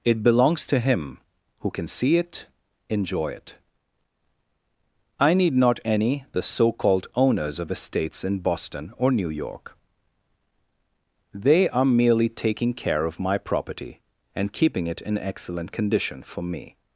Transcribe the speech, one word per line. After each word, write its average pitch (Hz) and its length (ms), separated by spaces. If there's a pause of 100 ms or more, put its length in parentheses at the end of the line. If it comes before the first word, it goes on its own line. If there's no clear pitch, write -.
It 113 200
belongs 123 440
to 131 120
him 92 400 (400)
who 101 100
can 87 180
see 139 300
it, - 300 (420)
enjoy 92 400
it. - 260 (1600)
I 151 160
need 180 180
not 123 320
any 113 460
the 90 100
so 117 300
called 95 440
owners 87 440
of 82 100
estates - 540
in 95 160
Boston 87 580
or 131 140
New 101 180
York. 71 480 (1500)
They 147 380
are 127 160
merely 120 420
taking 113 460
care 80 320
of 80 140
my 95 180
property - 640 (340)
and 101 160
keeping 101 360
it 85 140
in 104 180
excellent 87 520
condition 101 520
for - 180
me. 85 360 (180)